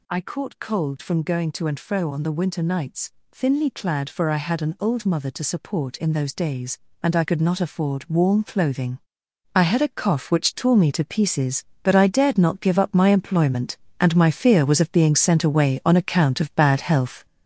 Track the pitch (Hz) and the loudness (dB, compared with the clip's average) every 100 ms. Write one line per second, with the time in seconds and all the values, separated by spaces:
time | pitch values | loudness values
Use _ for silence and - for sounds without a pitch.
0 | _ 180 - 269 277 - - 214 147 139 | _ -8 -6 -8 -8 -12 -6 -2 -2 -6
1 | - 165 156 170 165 - 160 143 - 202 | -4 -4 -2 -2 -4 -4 -6 -6 -4 -4
2 | 165 139 156 151 190 180 165 180 131 - | -4 -4 -6 -4 -4 -2 -4 -4 -6 -10
3 | - _ _ _ 262 285 302 - 185 147 | -14 _ _ _ -2 0 -2 -4 -4 -4
4 | 139 - 160 151 156 165 156 - 214 240 | -4 -4 -2 -2 -2 -4 -4 -4 -4 -2
5 | 196 160 135 - 151 175 - 185 135 - | -2 -2 -4 -6 -6 -8 -6 -6 -6 -4
6 | 160 156 143 - 160 131 127 - _ _ | -4 -2 -4 -4 -4 -4 -8 -12 _ _
7 | 175 170 160 156 165 180 170 - 147 139 | -2 0 0 0 0 -2 -6 -4 -4 -4
8 | - 160 185 208 214 202 156 135 123 127 | -2 0 2 0 -2 -2 -2 -2 -6 -8
9 | _ _ _ _ _ 190 170 240 294 - | _ _ _ _ _ 0 2 2 0 -2
10 | 214 143 - 170 - - 254 233 160 - | -2 -2 0 0 0 -2 2 4 4 0
11 | 151 - 208 - 131 131 - - 190 190 | -4 -2 -2 0 -4 -4 -10 -6 2 4
12 | 196 226 277 196 170 190 190 180 190 180 | 4 2 2 2 2 2 0 0 2 2
13 | 190 202 - 180 147 123 123 - - - | 4 2 2 0 2 0 -6 -10 -18 0
14 | 175 170 165 - 254 196 139 147 165 175 | 2 4 4 4 4 4 4 2 2 2
15 | 156 147 - 165 156 151 143 131 - 175 | 2 2 2 2 2 2 0 0 2 2
16 | - 185 143 127 151 - 147 135 - 143 | 2 0 0 0 -2 2 2 2 0 0
17 | 127 - _ _ | 0 -8 _ _